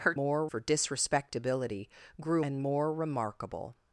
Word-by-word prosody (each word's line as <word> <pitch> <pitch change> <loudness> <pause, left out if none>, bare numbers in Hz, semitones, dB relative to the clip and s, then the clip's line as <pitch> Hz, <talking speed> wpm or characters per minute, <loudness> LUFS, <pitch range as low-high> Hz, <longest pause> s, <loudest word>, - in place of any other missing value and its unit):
Her 170 - +4
more 145 +2 +1
for 120 -8 -5
disrespectability 130 -6 +1 0.3
grew 160 0 +2
and 140 -2 -2
more 145 +3 +1
remarkable. 125 -10 -4
140 Hz, 120 wpm, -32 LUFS, 125-155 Hz, 0.3 s, Her